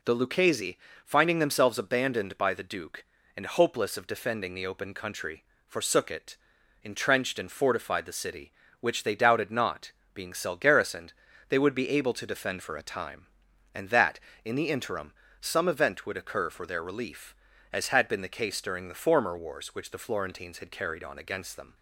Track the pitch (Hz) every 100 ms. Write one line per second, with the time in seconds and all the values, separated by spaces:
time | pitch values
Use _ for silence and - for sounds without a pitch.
0 | - 120 127 - 180 127 92 - - -
1 | - 143 165 170 147 - 127 113 101 123
2 | 135 120 98 - 98 92 92 98 78 -
3 | - _ _ - 98 - 170 123 101 -
4 | 92 104 123 110 92 92 92 95 98 98
5 | 107 101 80 78 _ _ _ 113 - 151
6 | - 82 - - _ _ _ _ 110 101
7 | - 131 127 - 92 - 135 113 - 87
8 | 85 - 92 82 71 _ _ _ 117 -
9 | 117 101 120 117 101 113 110 76 - _
10 | _ - 90 90 98 90 139 143 101 87
11 | 85 _ _ - _ 135 143 127 127 143
12 | 127 113 110 101 104 92 - 73 - -
13 | 78 73 _ _ _ _ _ - 98 117
14 | 101 - - - 113 131 156 135 - 85
15 | 76 _ _ _ - 165 175 147 139 92
16 | - 95 - 107 82 - 85 87 85 104
17 | 120 - - _ _ _ _ 95 - 131
18 | 117 104 95 - 110 - - 90 92 87
19 | - 160 101 87 82 71 - 101 - -
20 | - 104 95 90 87 87 85 - 90 80
21 | 73 71 - 95 87 - 67 _